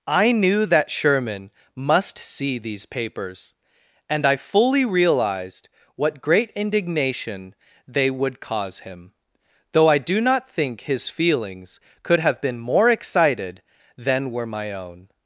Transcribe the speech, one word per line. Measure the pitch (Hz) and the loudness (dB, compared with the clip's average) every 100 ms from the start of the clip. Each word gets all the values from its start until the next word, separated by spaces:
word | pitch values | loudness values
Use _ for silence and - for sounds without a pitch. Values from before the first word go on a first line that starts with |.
| - | 0
I | 160 220 | 2 4
knew | 233 185 208 | 4 2 2
that | 208 160 - | 4 2 2
Sherman | - 151 139 120 101 98 _ _ | 0 2 2 0 -6 -10 _ _
must | - 139 165 190 - | -8 2 2 2 -4
see | - - 139 123 | -2 -2 -2 -4
these | 110 101 | -6 -8
papers, | - 127 113 - 95 92 - _ _ _ _ _ _ | -8 -6 -6 -6 -10 -10 -16 _ _ _ _ _ _
and | 151 | 0
I | 143 | 2
fully | 139 - 196 247 277 | 0 2 2 4 2
realized | 254 180 175 139 107 95 92 - - _ _ | 2 2 4 4 0 -2 -8 -12 -16 _ _
what | - 151 156 | -4 -4 -2
great | 147 175 233 | 2 2 2
indignation | 202 208 208 175 160 131 123 - 98 95 _ _ _ - | -6 -2 -2 -2 -2 -2 -4 -8 -10 -12 _ _ _ -6
they | 135 135 | -2 0
would | 131 135 127 | 0 -4 -4
cause | - 110 98 - | -6 -6 -4 -8
him, | 95 90 90 _ _ _ _ _ _ | -12 -16 -18 _ _ _ _ _ _
though | 156 160 | 4 6
I | 147 | 4
do | 131 202 | 2 0
not | 240 262 - | 2 0 -2
think | - 139 117 | -4 -4 -4
his | - 127 - | -4 -4 -4
feelings | - 170 139 104 92 92 - _ _ | -2 0 0 -2 -12 -16 -20 _ _
could | - 170 | 0 2
have | 160 123 | 2 0
been | 135 120 | -4 -6
more | 120 156 233 | -2 2 2
excited | 226 - 185 156 113 92 90 _ _ _ - | 2 0 2 2 0 -8 -12 _ _ _ -8
than | 120 131 135 | -2 -2 -2
were | 120 117 | -6 -6
my | 107 104 | -8 -8
own. | 98 90 87 92 _ | -8 -12 -16 -20 _